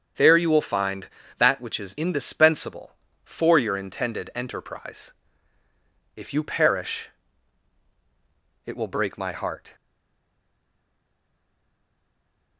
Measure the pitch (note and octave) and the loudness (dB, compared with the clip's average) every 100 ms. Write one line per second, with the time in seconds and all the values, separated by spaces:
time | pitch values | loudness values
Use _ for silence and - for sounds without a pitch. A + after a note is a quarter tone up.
0 | _ - D3 E3 E3+ D#3 - G2+ G2 G2 | _ 4 6 6 4 2 2 -2 -2 -6
1 | F#2 - - - A#2+ C#3 A#2+ - G2 - | -12 -20 -20 2 2 2 -6 -8 -8 -4
2 | E3+ D3+ - - D#3 D3+ A2 F#2+ - _ | -2 -2 -6 4 6 6 -6 -8 -16 _
3 | _ _ _ - E3 E3 A2+ G2 F#2+ - | _ _ _ 0 4 6 4 -2 -4 -6
4 | A#2+ G#2 F#2 A#2+ B2+ F#2+ - E2+ - - | -4 -4 -8 -8 -8 -10 -10 -12 -12 -16
5 | - _ _ _ _ _ _ _ _ _ | -20 _ _ _ _ _ _ _ _ _
6 | _ - G#2 C#3+ D3 - D3+ F#2+ F#2 - | _ -16 -4 -4 -4 2 2 2 -6 -10
7 | - _ _ _ _ _ _ _ _ _ | -12 _ _ _ _ _ _ _ _ _
8 | _ _ _ _ _ _ - A#2+ G#2+ G#2 | _ _ _ _ _ _ -10 -6 -4 -2
9 | G#2 - F#2+ E2+ F#2 D#2+ - - _ _ | -2 -2 -6 -4 -4 -6 -12 -20 _ _
10 | _ _ _ _ _ _ _ _ _ _ | _ _ _ _ _ _ _ _ _ _
11 | _ _ _ _ _ _ _ _ _ _ | _ _ _ _ _ _ _ _ _ _
12 | _ _ _ _ _ | _ _ _ _ _